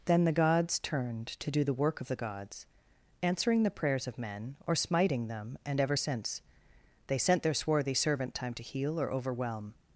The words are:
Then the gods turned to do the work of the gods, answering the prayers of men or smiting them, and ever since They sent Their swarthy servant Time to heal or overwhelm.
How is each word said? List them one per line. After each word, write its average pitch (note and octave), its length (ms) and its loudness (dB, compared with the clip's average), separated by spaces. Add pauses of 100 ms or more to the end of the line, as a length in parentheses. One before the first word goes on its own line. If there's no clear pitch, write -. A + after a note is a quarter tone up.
Then F3 200 6
the E3 60 4
gods E3 480 4
turned A#2+ 480 -4 (120)
to - 120 -4
do C#3+ 140 2
the C#3 80 2
work D3 280 0
of C3+ 60 -8
the C3 80 -2
gods, G2+ 520 -8 (540)
answering A3+ 420 2
the G#3 80 4
prayers C3+ 360 0
of B2 100 -8
men A2+ 380 -6 (120)
or E3 80 2
smiting D#3+ 520 2
them, A2+ 380 -6
and C#3 160 0
ever C#3 160 2
since C3 460 -4 (680)
They C3+ 100 0
sent F3+ 260 2
Their D#3 100 2
swarthy C#3 400 0
servant C3 420 -2
Time B2 200 -6
to - 80 -12
heal C#3+ 360 -4
or C#3+ 120 0
overwhelm. A#2+ 600 -4 (220)